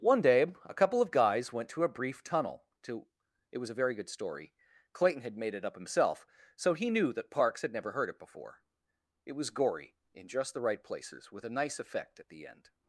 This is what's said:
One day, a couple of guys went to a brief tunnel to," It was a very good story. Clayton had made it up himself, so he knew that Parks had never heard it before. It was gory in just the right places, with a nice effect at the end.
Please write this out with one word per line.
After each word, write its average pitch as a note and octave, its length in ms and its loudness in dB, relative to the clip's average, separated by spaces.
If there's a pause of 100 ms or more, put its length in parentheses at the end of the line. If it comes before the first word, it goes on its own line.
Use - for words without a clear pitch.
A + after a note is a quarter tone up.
One B3 180 6
day, C3 220 8 (240)
a - 80 -14
couple G3 260 4
of A#3+ 120 2
guys A#2 420 4
went A2+ 160 -6
to D#3+ 140 -2
a E3+ 40 2
brief C3 360 -6
tunnel C3 420 -4 (160)
to," A#2 240 -10 (460)
It B2 80 -6
was A#2+ 100 -6
a A2+ 60 -10
very B2+ 180 0
good G#2 160 -8
story. D#2 420 -8 (420)
Clayton E3+ 280 2
had A2+ 160 -10
made A2 160 -2
it G2 100 -6
up G2+ 120 -4
himself, F#2 500 0 (300)
so - 180 2
he F#3+ 160 -2
knew G3+ 240 2
that - 160 -6
Parks A#2+ 320 2
had C#3+ 100 -4
never G#2+ 200 -6
heard A#2+ 180 -2
it - 80 -12
before. - 460 -18 (640)
It C3+ 60 -10
was C3+ 180 -6
gory G#2+ 420 0 (200)
in F#2 160 -18
just C3 240 -4
the C3 80 -6
right G#2+ 200 0
places, - 520 -12
with G2+ 100 -12
a A#2 60 -10
nice C#3 300 -4
effect - 380 -8
at - 120 -20
the D2+ 180 -18
end. - 220 -20 (180)